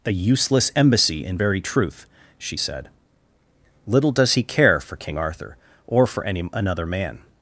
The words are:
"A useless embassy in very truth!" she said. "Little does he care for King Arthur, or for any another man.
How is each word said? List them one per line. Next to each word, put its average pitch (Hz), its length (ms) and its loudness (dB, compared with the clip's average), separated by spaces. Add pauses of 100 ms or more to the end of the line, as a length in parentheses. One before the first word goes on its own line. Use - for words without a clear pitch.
"A 120 80 -2
useless 113 640 2
embassy 113 480 2
in 92 140 -6
very 98 240 0
truth!" - 480 -4 (300)
she - 200 -10
said. 69 340 -8 (960)
"Little 135 240 2
does 127 220 2
he - 100 0
care 104 360 4
for - 160 -12
King 76 220 -10
Arthur, 80 400 -8 (300)
or 123 180 4
for - 180 -6
any 90 300 -4
another 90 320 -2
man. 87 360 -6 (200)